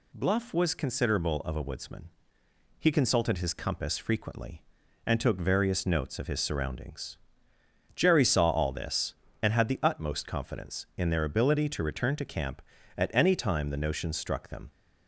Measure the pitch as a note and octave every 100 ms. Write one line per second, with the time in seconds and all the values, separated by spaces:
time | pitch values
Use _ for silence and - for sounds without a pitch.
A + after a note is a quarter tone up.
0 | _ A2 C#3 A3+ A#3 E3+ F3 - C3+ -
1 | A2 G#2 E2 D2+ D#2+ D#2 C2+ C2 - G#1
2 | D#2 _ _ _ _ _ _ _ D#3+ D3+
3 | C3 A#2+ A#2 F2+ F2 - - E2+ D2+ -
4 | - F2+ - - A#1 - _ _ _ _
5 | - A2+ B2 F#2 F2 G2 G2 F#2+ F#2 E2
6 | C2 - D#2 C#2+ - D2 C2+ B1+ - -
7 | - - - _ _ _ _ _ _ -
8 | F3+ E3 B2 - E2+ - C2+ C2 - -
9 | - _ _ _ G#2+ A2+ A2+ C3+ B2 -
10 | D#2 D2 - D2+ - A1 - - - -
11 | F2 D#2+ D#2 D#2+ C3 D3 D3+ - D#2 -
12 | B2 D3 - - C#2 C2+ - - - -
13 | F#2 A#2+ E3+ F3+ - D#2 D2 C#2+ D2+ D#2
14 | E2 D#2 - C2+ - G#1+ G#1+ _ _ _